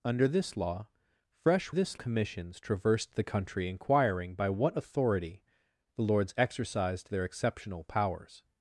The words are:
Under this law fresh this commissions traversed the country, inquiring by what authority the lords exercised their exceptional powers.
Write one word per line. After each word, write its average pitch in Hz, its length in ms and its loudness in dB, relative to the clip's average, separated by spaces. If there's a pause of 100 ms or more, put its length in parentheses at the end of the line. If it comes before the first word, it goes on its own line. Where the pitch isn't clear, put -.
Under 123 240 4
this 175 300 0
law 90 300 -2 (420)
fresh - 440 2
this 180 300 -2
commissions 107 680 -4
traversed 110 540 0
the 107 100 0
country, 95 440 -2
inquiring 92 680 0
by 98 160 0
what 113 260 0
authority 104 680 0 (520)
the 113 60 -2
lords 104 340 2
exercised 101 760 -2
their 95 140 -2
exceptional 92 600 -6
powers. 95 600 -4 (160)